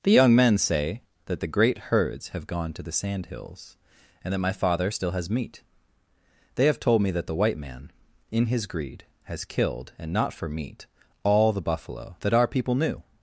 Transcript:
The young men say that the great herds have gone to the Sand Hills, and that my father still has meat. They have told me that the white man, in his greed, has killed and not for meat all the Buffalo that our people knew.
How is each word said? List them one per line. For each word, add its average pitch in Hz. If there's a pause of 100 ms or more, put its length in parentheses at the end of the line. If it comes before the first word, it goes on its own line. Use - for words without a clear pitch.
The -
young 120
men 120
say 82 (240)
that 87
the 90
great 110
herds 76
have 80
gone 82
to -
the 78
Sand 98
Hills, 55 (460)
and 92
that 95
my 92
father 90
still 95
has 87
meat. 117 (960)
They 135
have 151
told 117
me 98
that 85
the 82
white 104
man, 69 (400)
in 113
his 113
greed, 76 (200)
has -
killed 69
and 82
not 110
for -
meat 76 (380)
all 107
the 98
Buffalo 62
that 101
our 120
people 123
knew. 135 (200)